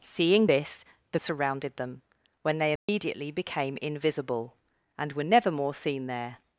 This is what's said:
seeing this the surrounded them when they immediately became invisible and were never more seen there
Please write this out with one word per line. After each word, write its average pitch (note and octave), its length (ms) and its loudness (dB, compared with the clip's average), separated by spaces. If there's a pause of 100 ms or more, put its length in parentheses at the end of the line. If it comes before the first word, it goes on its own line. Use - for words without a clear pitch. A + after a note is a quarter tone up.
seeing F#3+ 440 4
this D3 400 4 (260)
the D#3+ 80 0
surrounded C#3 580 -2
them B2+ 260 -8 (400)
when D#3 160 0
they D#3 120 2
immediately D3+ 600 -4
became C#3+ 480 -4
invisible C#3+ 760 -2 (400)
and C#3+ 160 -6
were C#3+ 100 -4
never G#3+ 280 4
more C#3+ 220 -2
seen C#3 320 -4
there B2 320 -8 (220)